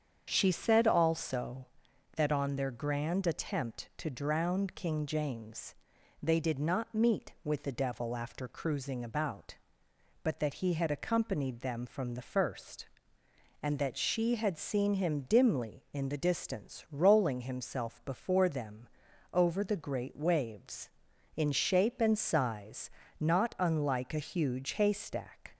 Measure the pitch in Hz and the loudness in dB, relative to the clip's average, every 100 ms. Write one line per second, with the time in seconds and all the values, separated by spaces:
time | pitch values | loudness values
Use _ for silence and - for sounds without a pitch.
0 | _ _ - - 190 175 - 220 233 170 | _ _ -4 2 2 2 4 4 6 4
1 | 165 165 - 123 123 131 127 - _ _ | 4 0 -4 -4 -4 -10 -14 -20 _ _
2 | _ - 147 143 139 139 135 117 147 143 | _ -2 0 2 0 0 -2 -2 -2 -2
3 | 151 185 180 156 - 185 117 - - - | 0 0 0 -2 -4 -2 -2 -6 -16 -8
4 | 160 127 143 156 170 185 196 - 170 156 | -8 -4 0 0 2 0 -2 -4 -2 -2
5 | 147 156 151 117 110 - - - _ _ | -2 -2 -2 -4 -10 -14 -16 -20 _ _
6 | _ _ 147 165 156 135 151 190 - 214 | _ _ 0 2 2 0 0 0 0 2
7 | 233 202 - - 147 147 143 120 127 120 | 2 2 -4 -8 -2 -2 -2 -2 -2 -2
8 | 117 120 117 - 127 - 165 147 131 127 | -4 -4 -6 -8 -10 -4 -2 -2 -4 -6
9 | 120 147 156 101 - - _ _ _ _ | -4 -2 -2 -6 -14 -20 _ _ _ _
10 | _ _ 165 - 151 - 185 160 160 147 | _ _ -6 -2 -4 -2 -2 0 0 -2
11 | - 226 220 170 135 120 131 117 123 - | 0 0 2 0 -2 -2 -4 -4 -6 -6
12 | 123 120 - 196 147 90 - - - _ | -4 -6 -2 0 0 -2 -16 -18 -20 _
13 | _ _ _ _ _ _ 147 147 139 - | _ _ _ _ _ _ -2 0 -2 -2
14 | - - 226 226 214 165 - 202 202 196 | -4 0 0 2 0 -2 -2 0 2 2
15 | 180 147 131 233 254 147 113 120 _ 143 | 0 0 4 6 6 2 -2 -8 _ -4
16 | 135 143 175 175 - 113 - - - 143 | -2 0 0 0 -4 -8 -8 -18 -12 4
17 | 185 214 175 127 123 127 - 135 117 - | 6 6 4 0 -4 -6 -4 -4 -4 -6
18 | - 127 - 185 185 139 107 110 120 - | -8 -8 0 4 4 2 -6 -12 -18 -20
19 | - - _ - 175 170 202 196 147 135 | -20 -20 _ 2 4 2 -2 -2 0 -2
20 | 127 - 160 165 117 107 - - - _ | -4 -2 2 2 0 -8 -14 -16 -16 _
21 | _ _ _ - 147 135 - 180 214 - | _ _ _ 0 0 0 2 4 4 2
22 | 220 220 - 156 127 107 101 117 - - | 2 2 2 2 2 -2 -10 -14 -16 -18
23 | - - 156 175 233 - 175 156 143 127 | -20 -2 2 2 2 0 0 2 2 0
24 | 127 156 - 175 143 127 135 - 208 202 | -2 -4 -2 0 0 0 -4 2 2 2
25 | - 110 98 - - | -4 -8 -8 -20 -20